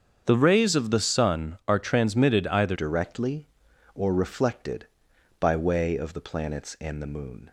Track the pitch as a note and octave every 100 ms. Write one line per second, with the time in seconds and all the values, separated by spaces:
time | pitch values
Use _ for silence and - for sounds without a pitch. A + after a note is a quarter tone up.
0 | _ _ - A#2+ D3+ G#3 A3+ D#3+ A2+ A2+
1 | - - A2 D#2+ D#2+ E2+ - G2+ - B2
2 | A2 A2 C#3 A2 F2 G2+ G2+ F#2 D2+ E2
3 | F2 - B2 D3+ D3 _ _ _ _ -
4 | C3+ F#2 F2+ - B2+ - - A#1+ - _
5 | _ _ _ _ E2+ D#2+ E2+ F2 E2+ D2+
6 | D#2 E2 - E2 D2+ D2 - - D#2+ D2
7 | D2 D2 C#2 A#1+ -